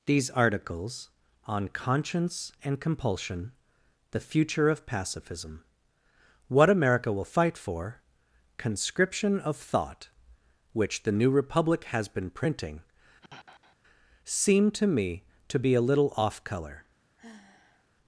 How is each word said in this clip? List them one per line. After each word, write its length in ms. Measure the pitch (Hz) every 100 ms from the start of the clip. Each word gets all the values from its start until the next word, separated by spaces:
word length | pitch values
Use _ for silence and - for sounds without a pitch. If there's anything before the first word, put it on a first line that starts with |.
| -
These 240 | 143 127
articles 760 | 127 117 101 - 85 104 - - _ _ _
on 220 | - 104 98
"Conscience 840 | - - 139 151 175 175 - - _
and 180 | 143 139
Compulsion," 680 | 160 151 120 92 - 90 104 _ _ _ _ _ _
'The 100 | -
Future 480 | - 156 156 - 151
of 200 | 156 -
Pacifism," 760 | 107 95 85 - 87 80 78 _ _ _ _ _ _ _ _ _
"What 240 | 131 160
America 400 | 202 135 123 123
Will 140 | 101
Fight 300 | 92 - 170
For," 460 | - - 85 87 - _ _ _ _ _ -
"Conscription 840 | 117 104 - - 185 - 202 196
of 160 | 143
Thought," 540 | 147 - 110 73 - - _ _ - _ _ _
which 300 | 113 101 -
The 80 | -
New 180 | 104 127
Republic 540 | 135 135 165 160 165
has 220 | - 117 101
been 240 | - 92
printing, 500 | - 160 - 82 78 _ _ _ _ - - - - _ _ _ _ _ _
seem 480 | - - - 196 208
to 160 | 208 208
me 380 | 135 92 87 _ _ _
to 100 | 139
be 160 | 131
a 60 | 123
little 320 | 120 143 143
off 260 | - 107 -
color. 400 | - 95 76 73 _ _ _ _ 226 214 196 _ _ _ _ _